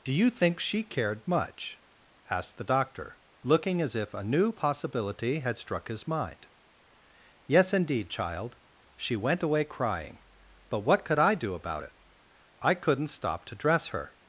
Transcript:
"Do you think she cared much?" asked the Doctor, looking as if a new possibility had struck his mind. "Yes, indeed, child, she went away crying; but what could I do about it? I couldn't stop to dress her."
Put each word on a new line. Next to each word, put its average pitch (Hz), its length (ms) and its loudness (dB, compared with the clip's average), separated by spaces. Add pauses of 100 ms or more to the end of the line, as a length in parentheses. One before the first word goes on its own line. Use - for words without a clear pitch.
"Do 131 80 -4
you 208 200 4
think 170 280 2
she - 220 0
cared 107 460 -2
much?" - 520 -2 (480)
asked - 300 -2
the - 60 -8
Doctor, - 560 -2 (240)
looking 165 400 2
as 127 120 -4
if 107 200 -4
a 101 80 -6
new 160 280 2
possibility 131 880 -2
had 127 200 -4
struck - 300 -6
his 110 180 -6
mind. 156 400 -6 (1000)
"Yes, 185 280 6
indeed, 143 360 0
child, 92 480 -4 (380)
she - 200 -2
went 135 280 0
away 151 200 2
crying; 101 600 -4 (460)
but 113 100 -2
what 135 260 2
could 151 140 2
I 185 160 6
do 113 180 -4
about 80 300 -6
it? 71 120 -14 (680)
I 147 140 4
couldn't 151 320 2
stop 85 380 -4
to - 100 -12
dress 156 340 0
her." 71 280 -8 (100)